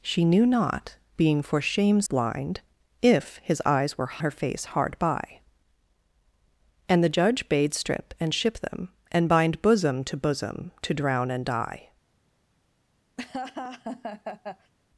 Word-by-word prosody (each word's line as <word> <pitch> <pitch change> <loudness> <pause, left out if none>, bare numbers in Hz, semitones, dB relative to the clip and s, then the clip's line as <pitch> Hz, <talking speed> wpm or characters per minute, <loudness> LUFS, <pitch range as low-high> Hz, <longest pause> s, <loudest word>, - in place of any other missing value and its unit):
She 175 - +1
knew 185 +7 +6
not, 245 -2 0 0.2
being 155 -4 +3
for 150 +1 -1
shame's 205 +6 +3
blind, 135 +6 -3 0.4
If 240 -3 +4
his 165 -4 -1
eyes 145 0 +1
were 130 +2 -6
her 150 -2 -1
face - - -5
hard - - -2
by. - - -2 1.5
And 175 -2 +5
the 170 - +4
judge 190 - +2
bade 145 0 +2
strip - - -3
and 160 -2 -1
ship 230 -3 0
them, 200 -3 -9 0.2
and 170 -1 +3
bind 165 -1 +3
Bosom 155 - +3
to - - -6
bosom, 150 +4 -4
to - - -2
drown 130 -4 -1
and 125 0 -4
die. - - -5
160 Hz, 130 wpm, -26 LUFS, 145-190 Hz, 1.5 s, knew